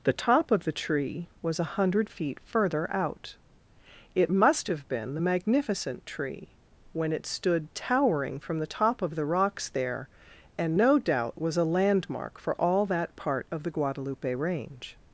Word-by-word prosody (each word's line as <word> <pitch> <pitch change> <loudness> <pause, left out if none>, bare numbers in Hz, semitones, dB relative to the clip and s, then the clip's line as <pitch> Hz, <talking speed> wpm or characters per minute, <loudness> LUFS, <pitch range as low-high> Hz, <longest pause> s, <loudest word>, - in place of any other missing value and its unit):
The - - +4
top 255 +4 +3
of 205 -6 +4
the 160 - -1
tree 150 +2 -2
was 165 +1 -2
a 170 - -2
hundred 200 +2 +2
feet 150 -8 -6
further 185 -8 0
out. - - -3 0.8
It 175 -2 +4
must 220 - +5
have 155 -8 -3
been 115 +3 -4
the 155 - -3
magnificent 180 - 0
tree - - -7 0.4
when 160 -1 -1
it 155 - -3
stood 165 -4 -1
towering 225 - +1
from 160 +1 -4
the 155 - -2
top 220 +6 +1
of 165 -2 -2
the 155 -2 -1
rocks 190 +5 +1
there 130 0 -3 0.5
and 165 +3 +1
no 265 +7 +7
doubt 125 - -1
was 165 +1 -1
a 170 - +4
landmark 190 +3 +1
for - - -2
all 185 +4 +4
that 170 -4 -2
part 140 -4 -3
of 160 -2 -5
the 170 - -3
Guadalupe 135 -3 -3
Range. 150 -3 -5
170 Hz, 170 wpm, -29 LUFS, 150-195 Hz, 0.8 s, no